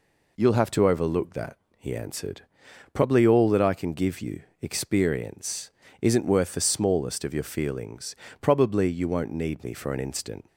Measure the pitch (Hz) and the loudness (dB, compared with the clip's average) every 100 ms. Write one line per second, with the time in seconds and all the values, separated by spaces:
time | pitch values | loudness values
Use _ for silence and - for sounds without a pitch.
0 | _ _ _ - 120 113 110 - 101 85 | _ _ _ 2 4 4 2 4 4 4
1 | 82 85 - - 57 - _ _ 67 58 | 0 0 -2 -8 -10 -14 _ _ -8 -8
2 | 50 - 50 50 _ _ - - - - | -8 -10 -10 -12 _ _ -20 -20 -12 -2
3 | 131 131 113 117 110 104 101 92 87 78 | 2 6 6 6 4 4 2 0 -6 -2
4 | 92 87 58 50 - _ - - - 101 | -2 -2 -10 -10 -14 _ -8 -8 0 2
5 | 90 67 55 - - - - _ - _ | 2 0 -6 -10 -10 -10 -14 _ -20 _
6 | 113 117 76 98 90 - - - 101 90 | 2 2 4 2 2 -2 -2 0 2 2
7 | 64 - 73 76 - - 73 65 55 58 | -2 -6 -6 -6 -6 -4 -4 -4 -10 -14
8 | - - - - - 143 123 101 92 85 | -16 -16 -20 -4 0 2 2 2 0 0
9 | 87 87 60 80 80 78 62 58 67 67 | -2 -2 -4 -4 -6 -6 -8 -10 -6 -4
10 | 67 - - 50 - | -6 -8 -10 -14 -16